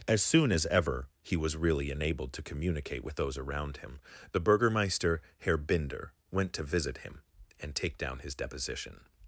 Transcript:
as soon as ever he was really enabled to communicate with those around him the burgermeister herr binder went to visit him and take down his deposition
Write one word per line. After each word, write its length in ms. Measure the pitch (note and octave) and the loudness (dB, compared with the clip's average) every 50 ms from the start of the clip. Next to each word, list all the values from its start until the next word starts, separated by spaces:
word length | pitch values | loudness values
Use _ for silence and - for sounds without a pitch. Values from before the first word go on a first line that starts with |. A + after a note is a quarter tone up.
| - | 4
as 160 | - A2+ G#2+ - | 4 4 4 4
soon 280 | - - E3 D#3 B2+ | 6 6 6 6 6
as 140 | F#2 D#2+ - | 4 4 4
ever 440 | - E2+ F#2 D#2+ C#2+ B1+ B1+ B1+ - _ _ | 4 4 4 4 4 -2 -4 -6 -10 _ _
he 160 | _ - F2 | _ -2 0
was 180 | D#2+ D#2 D#2+ D2+ | 0 0 0 -2
really 360 | D#2 E2 E2 D#2 C#2+ C#2+ C#2+ | 2 2 2 2 2 0 -2
enabled 420 | C#2 D2 D2+ D#2 D#2 C2+ C2 B1+ - | -2 -2 -2 -2 -2 -2 -6 -8 -8
to 80 | - | -10
communicate 600 | - - C#2+ D2 D#2+ F2+ E2 D2 C#2 - C#2+ A#1+ - | -10 -8 -6 -2 -2 -2 -2 -2 -4 -6 -8 -6 -6
with 160 | - D2 | -8 -4
those 200 | - D2+ C#2 C2 | -2 -4 -2 -4
around 400 | C#2 B1+ C2 C#2+ D2 D2 C#2+ C#2 | -6 -6 -4 -4 -4 -4 -6 -6
him 220 | - - A1 C#2 C#2+ _ - - - - - | -10 -12 -14 -16 -16 _ -20 -20 -20 -16 -2
the 80 | - F#2+ | -2 2
burgermeister 840 | E2 G#2+ G#2 G#2+ A#2+ A2+ A2 A2 G2+ F#2+ - - - E2+ E2 D#2+ - - _ _ | 6 6 6 6 6 4 4 4 2 2 0 0 2 2 0 0 -4 -16 _ _
herr 180 | - F#2 E2 | 0 0 0
binder 560 | D2+ D2 D#2 F2+ E2 D2+ C#2 - - - - _ _ _ _ | 0 2 2 2 2 2 -2 -6 -8 -10 -14 _ _ _ _
went 220 | - F#2+ G2 F2+ - | -2 -2 -2 0 -4
to 100 | - D#2+ | -8 -4
visit 360 | C#2+ E2 F2 C#2+ C#2 B1+ - | 0 0 0 0 -2 -6 -8
him 240 | - - - - _ _ _ - - _ - _ | -12 -14 -16 -16 _ _ _ -20 -20 _ -16 _
and 140 | - D2 C#2+ | -12 -8 -6
take 220 | - - D2 - | -4 -4 -4 -4
down 220 | - - C2 C2 C2 | -4 -6 -6 -6 -8
his 140 | - D2+ - | -8 -10 -6
deposition 760 | - B1 B1+ - C2 - - A#1+ - - - G1+ G1+ - _ _ _ - | -6 -8 -8 -6 -8 -8 -6 -6 -8 -8 -12 -14 -20 -20 _ _ _ -20